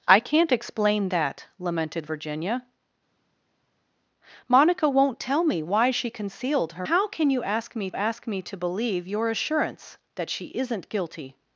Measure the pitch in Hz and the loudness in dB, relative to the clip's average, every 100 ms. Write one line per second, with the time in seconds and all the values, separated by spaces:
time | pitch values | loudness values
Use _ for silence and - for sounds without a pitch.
0 | - 202 - 302 330 240 - - 208 208 | 6 6 6 2 4 2 -2 0 0 2
1 | 190 180 147 - - _ 175 170 156 170 | 0 0 -2 -4 -18 _ -4 -2 -2 -4
2 | 156 156 156 151 170 254 247 _ _ _ | -6 -8 -6 -4 -4 -4 -6 _ _ _
3 | _ _ _ _ _ _ _ _ _ _ | _ _ _ _ _ _ _ _ _ _
4 | _ _ - - _ 247 311 339 302 269 | _ _ -20 -20 _ 6 6 4 2 4
5 | 269 - - 285 349 180 156 208 254 247 | 4 2 -2 2 2 0 0 2 2 0
6 | 233 - 202 - 254 294 160 160 180 339 | -4 -4 -8 -4 -2 0 -2 -4 0 0
7 | 415 - 294 262 190 220 - 220 190 - | 0 0 2 2 -2 -4 -4 -6 -6 -2
8 | 214 226 - 190 - 185 175 185 240 180 | -4 -4 -6 -6 -6 -4 -4 -2 -2 -2
9 | 175 208 226 226 - 302 165 170 - - | -2 -2 -2 -2 -2 0 -2 -4 -18 -20
10 | _ - 175 - 190 - 247 220 - 208 | _ -8 -6 -6 -6 -4 -4 -4 -4 -6
11 | 170 - 135 - _ | -6 -8 -14 -16 _